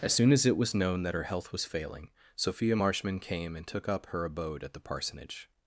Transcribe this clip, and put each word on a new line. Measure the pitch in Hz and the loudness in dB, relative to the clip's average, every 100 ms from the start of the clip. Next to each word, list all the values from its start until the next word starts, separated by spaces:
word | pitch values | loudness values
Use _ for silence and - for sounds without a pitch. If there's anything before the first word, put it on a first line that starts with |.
As | 101 | 4
soon | - 120 | 6 8
as | 139 | 8
it | 127 | 6
was | 92 117 | 4 2
known | 104 92 90 | 2 2 0
that | 90 | -2
her | 85 | -2
health | 82 90 - | -2 -4 -4
was | - | -8
failing, | - 82 76 - 78 _ - - | -4 -4 -6 -10 -16 _ -18 -4
Sophia | - - 113 | -4 0 0
Marshman | 110 98 92 101 95 | 4 2 2 -2 -4
came | - 87 85 | -4 -6 -6
and | 80 | -8
took | 80 101 - | -8 -6 -4
up | 98 - | -4 -4
her | 87 | -4
abode | 85 76 80 76 | -4 -4 -6 -6
at | 69 | -10
the | - | -14
parsonage. | - 69 - 69 67 - - _ | -10 -6 -6 -8 -14 -16 -16 _